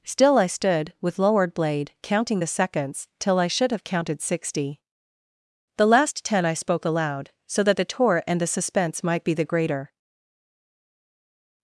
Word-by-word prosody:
Still 270 Hz, 0 st, +5 dB
I 200 Hz, -5 st, +5 dB
stood 175 Hz, -3 st, -1 dB
with 175 Hz, 0 st, -4 dB
lowered 195 Hz, -3 st, +3 dB
blade, 150 Hz, -4 st, -2 dB
counting 210 Hz, -1 st, -1 dB
the 170 Hz, -, -2 dB
seconds 155 Hz, -5 st, -3 dB
till 195 Hz, -4 st, +1 dB
I 175 Hz, -, +3 dB
should 255 Hz, +9 st, +1 dB
have 215 Hz, -5 st, -4 dB
counted 170 Hz, -5 st, -3 dB
sixty. 150 Hz, -4 st, -4 dB, 1.0 s
The 210 Hz, -, +5 dB
last 250 Hz, +7 st, +4 dB
ten 195 Hz, -5 st, +1 dB
I 165 Hz, -1 st, +1 dB
spoke 170 Hz, +3 st, -2 dB
aloud, 155 Hz, -4 st, -2 dB, 0.2 s
so 205 Hz, -, 0 dB
that 200 Hz, -1 st, +3 dB
the 190 Hz, -, +1 dB
tour 190 Hz, -5 st, +2 dB
and 175 Hz, 0 st, -1 dB
the 170 Hz, -, 0 dB
suspense 175 Hz, -1 st, -1 dB
might 170 Hz, -1 st, -1 dB
be 170 Hz, -, +1 dB
the 165 Hz, -1 st, -1 dB
greater. 145 Hz, -4 st, -2 dB
175 Hz, 165 wpm, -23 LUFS, 160-200 Hz, 1.0 s, Still